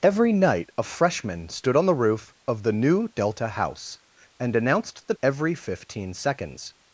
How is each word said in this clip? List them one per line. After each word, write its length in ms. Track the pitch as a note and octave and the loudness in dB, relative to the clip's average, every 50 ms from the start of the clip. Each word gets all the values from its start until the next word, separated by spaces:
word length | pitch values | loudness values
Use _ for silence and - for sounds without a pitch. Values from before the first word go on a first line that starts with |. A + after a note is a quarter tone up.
| - | 4
Every 300 | G3+ G3 G#3 A#3 A#3 A3 | 4 4 4 2 4 4
night 380 | G3 F#3+ D#3+ A2 E2+ E2+ - _ - | 4 4 4 4 2 -2 -4 _ -6
a 40 | A2+ | -6
freshman 640 | - - - E3 E3+ E3+ - - G#2 E2+ E2+ E2+ E2 | -6 0 2 2 2 2 -2 -6 -6 -8 -8 -10 -12
stood 280 | - - - C3 B2 | -12 -2 -2 2 4
on 80 | D3 F#3 | 4 4
the 80 | F#3+ E3+ | 4 2
roof 400 | C3 A#2 G#2+ A2 A2 - - _ _ _ | 4 4 2 2 0 -4 -18 _ _ _
of 160 | - A#2+ A2 G2+ | -4 -4 0 0
the 100 | A#2 G#2+ | 0 0
Nu 360 | G#2+ A#2+ C#3+ F3 G3+ A#3 G#3+ | 2 2 2 2 2 0 -4
Delta 400 | _ - G2+ G#2 A2 - A#2 A2 | _ -2 -2 -2 -2 -4 -6 -6
house 500 | - A2 F#2+ C#2+ C2+ - - - - _ _ _ _ _ - _ _ _ | -2 -2 -4 -4 -4 -10 -14 -16 -18 _ _ _ _ _ -20 _ _ _
and 160 | B2+ B2 A2+ | -4 0 0
announced 520 | A#2 A2+ B2+ D3+ G#3+ - - - - _ | 2 2 2 2 0 0 -6 -16 -18 _
the 60 | - A3+ - | -6 -4 0
every 320 | - C3+ C#3 C#3 D#3 D#3+ E3+ | 0 0 0 0 -2 -2 -2
fifteen 580 | - - - F#2 - - - - A2 G2 F#2 | -4 -6 -8 -8 -8 -10 -12 -10 -10 -8 -8
seconds. 640 | F#2 - - C#3 C3+ - F2+ D2+ B1+ - - - _ _ _ _ | -10 -4 -4 -4 -4 -4 -8 -10 -10 -14 -16 -18 _ _ _ _